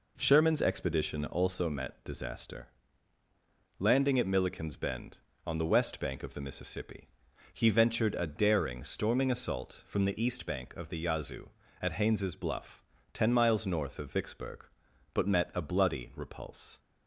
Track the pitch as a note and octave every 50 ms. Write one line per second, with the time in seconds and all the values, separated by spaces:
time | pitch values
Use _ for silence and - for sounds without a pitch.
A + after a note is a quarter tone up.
0 | _ _ _ - - - C#3 D3+ D#3+ E3 D#3+ C#3 - F#2+ - - - F2 D2+ D#2
1 | D#2 - - D2+ D2 - - E2+ F#2 F#2 - - F2 D#2+ D2+ C#2 C2 B1+ - _
2 | _ - C#2 - - A#1 A#1 - - - - A1+ A#1+ _ _ _ _ _ _ _
3 | _ _ _ _ _ _ _ _ _ _ _ _ _ _ _ _ F#2 G#2 B2 C#3
4 | C#3 C#3+ C3 B2+ G#2+ F#2+ F#2+ F#2+ F#2 F2+ - - E2 D#2 C#2 - - C#2+ B1+ A#1+
5 | G#1 G#1 - - _ _ _ _ _ E2+ E2 D#2+ D#2+ E2 G#2 A#2+ B2 - - -
6 | E2 C#2 C2+ C2+ - C#2 - - C#2 C#2 C#2 - - - - - - - - -
7 | - _ _ _ _ _ _ _ - - _ - A2+ A2+ F#2+ A2+ A2+ A#2 A#2 -
8 | A#2 G#2+ - - F2 D#2+ D2 - G#2+ G#2 G#2+ G2 D#2+ C2 B1 B1 A#1 - - -
9 | G#2+ A2 A#2+ B2+ C3+ C3 B2 - - - C#2+ B1+ B1 - - - - - - G2+
10 | G2 G2 - - A#2 B2 - - - - D2 C2 B1+ - - - E2 D#2 F2 D#2+
11 | E2 E2+ D#2+ D#2+ C#2+ C2 B1+ A1 G1+ - _ _ _ _ _ _ - F2+ E2 -
12 | G#2 A2 A2+ F#2 G2 F#2 - - F2+ E2 C2 G1+ - - - - _ _ _ _
13 | _ _ _ - A2+ A2+ B2 B2 A#2 A#2 A2+ G#2 - G2 F2+ D#2+ D2 C#2+ - -
14 | D2 C#2+ - F#2+ - - - _ B1 A1 G#1+ - - _ _ _ _ _ _ _
15 | _ _ _ - - G2 G2 F2+ - - - F2+ D#2+ D2+ F2 F#2+ F#2+ F2 D#2 C2
16 | A#1+ A1+ - D2 D2 - - - G#1+ - - - - - - - _ _ _ _
17 | _